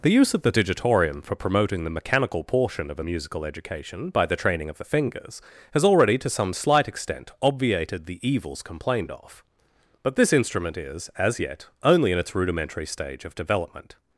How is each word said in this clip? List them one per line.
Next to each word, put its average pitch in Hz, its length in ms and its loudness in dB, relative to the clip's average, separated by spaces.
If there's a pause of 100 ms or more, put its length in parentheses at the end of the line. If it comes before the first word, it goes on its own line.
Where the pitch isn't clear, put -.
The 160 100 4
use 254 220 6
of 185 80 0
the 117 100 2
digitorium 90 720 2
for - 120 -4
promoting 98 480 0
the 82 120 -6
mechanical 110 480 -2
portion 110 460 -2
of 73 100 -10
a 78 40 -6
musical 80 420 -6
education 87 680 -10
by 87 160 0
the 85 100 -2
training 80 320 -2
of 76 80 -12
the - 140 -10
fingers - 500 -4 (320)
has 147 100 2
already, 156 360 6
to 135 100 -4
some 95 240 -2
slight 147 340 2
extent, - 540 -10
obviated 107 640 0
the 90 200 -10
evils 104 380 -2
complained 87 480 -4
of. - 320 -18 (580)
But 135 140 -2
this 240 160 4
instrument 92 460 0
is, 76 400 -10
as 101 200 0
yet, 71 300 -6 (160)
only 147 300 6
in 87 60 2
its - 140 -4
rudimentary 82 540 -2
stage 69 380 -10
of 80 100 -14
development. 90 600 -4 (220)